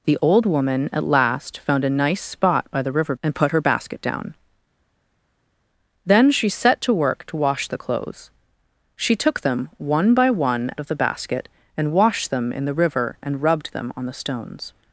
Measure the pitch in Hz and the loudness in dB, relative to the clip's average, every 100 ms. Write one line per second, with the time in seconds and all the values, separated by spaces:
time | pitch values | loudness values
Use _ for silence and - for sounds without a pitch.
0 | - - 151 208 226 151 135 131 147 156 | 0 2 4 4 4 0 0 0 -2 -4
1 | 151 139 120 131 - - - 139 135 139 | 2 2 2 0 -8 -8 -2 0 0 0
2 | 143 196 - - 185 147 - 143 131 143 | 0 -2 -8 0 2 2 -2 -4 -2 -2
3 | 156 131 156 - 147 160 143 120 - - | -2 -2 -4 0 0 2 2 0 -4 -8
4 | - - - - _ _ _ _ _ _ | -6 -6 -10 -14 _ _ _ _ _ _
5 | _ _ _ _ _ _ _ _ _ _ | _ _ _ _ _ _ _ _ _ _
6 | 180 202 269 - 208 - 247 - - 196 | 4 6 6 4 -2 2 2 2 0 2
7 | 139 - - 160 139 143 - - - 123 | 2 -2 -8 -2 0 0 -6 -8 -4 -4
8 | - - - _ _ _ _ _ _ - | -4 -12 -20 _ _ _ _ _ _ -8
9 | - 226 311 - 139 123 156 _ 147 151 | -2 0 0 0 -2 -2 -6 _ -2 2
10 | 202 240 254 208 135 120 123 - 147 147 | 4 4 4 2 0 0 -4 -6 -6 -2
11 | 127 - - 127 - _ _ - 151 165 | -2 -2 -6 -6 -8 _ _ -4 0 4
12 | 220 - - 127 120 131 139 143 170 127 | 2 2 -4 -2 -2 -4 -4 0 0 0
13 | 117 - 143 139 151 160 - - 120 131 | -4 -4 -6 -2 0 0 -2 -8 -8 -8
14 | 127 - - 123 - - - _ _ | -8 -8 -6 -6 -8 -14 -16 _ _